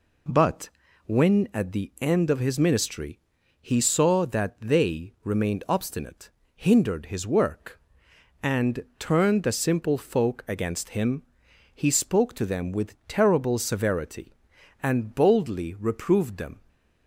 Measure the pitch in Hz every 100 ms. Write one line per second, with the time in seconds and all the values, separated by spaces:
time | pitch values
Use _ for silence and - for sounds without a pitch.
0 | _ _ - 135 143 - - _ _ _
1 | - 113 170 202 196 107 95 101 98 -
2 | 139 175 160 135 127 135 170 120 - -
3 | 76 - _ _ _ _ - 120 - -
4 | 160 185 160 113 98 _ 110 156 107 80
5 | 87 _ 101 104 104 101 - 190 - -
6 | 69 - - _ _ _ 175 233 123 82
7 | - 95 98 165 127 78 - - _ _
8 | _ _ _ _ 139 131 123 117 - _
9 | - 160 202 208 170 - - 170 160 143
10 | - 135 120 - - 95 90 87 - 104
11 | 113 135 _ _ _ _ _ - 143 -
12 | - 196 240 - 101 92 90 101 107 -
13 | - - 214 165 127 120 - 104 107 90
14 | 78 - - _ _ _ - _ 135 127
15 | 110 123 165 226 135 90 82 98 110 113
16 | - 196 139 92 78 - _ _ _ _